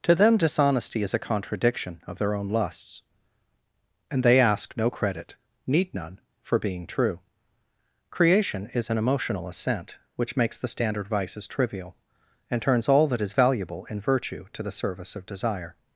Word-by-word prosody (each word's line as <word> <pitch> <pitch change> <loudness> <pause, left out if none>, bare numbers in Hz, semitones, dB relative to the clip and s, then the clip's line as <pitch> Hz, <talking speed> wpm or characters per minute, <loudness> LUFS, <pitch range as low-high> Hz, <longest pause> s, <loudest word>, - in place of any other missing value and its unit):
To 170 - +6
them 220 +5 +6
dishonesty 140 - +2
is 100 - -1
a - - +2
contradiction 105 -4 -2
of 90 - -9
their 105 +1 0
own 100 -1 -4
lusts, 100 -7 -2 1.1
and 130 -2 -1
they 125 +1 +7
ask 115 -2 +3
no 115 0 +1
credit, 100 -5 -5 0.3
need 175 +8 +1
none, 90 +1 -9 0.2
for - - +1
being 90 -4 -5
true. - - -1 0.9
Creation 170 - +3
is 120 -1 -1
an 115 - 0
emotional 110 -6 -1
ascent, 90 - -1 0.2
which 120 +1 -3
makes 120 -4 +1
the 125 - -4
standard 110 -4 0
vices 105 0 -2
trivial, 95 -9 -4 0.5
and 120 -2 -2
turns 125 -3 +2
all 145 +3 +6
that 125 -5 -2
is 105 -1 -2
valuable 105 -9 +1
in 105 -1 -5
virtue 130 +4 -1
to - - -6
the - - -5
service 90 +1 -2
of 95 -3 -11
desire. 100 -4 -3
110 Hz, 165 wpm, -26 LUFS, 100-130 Hz, 1.1 s, they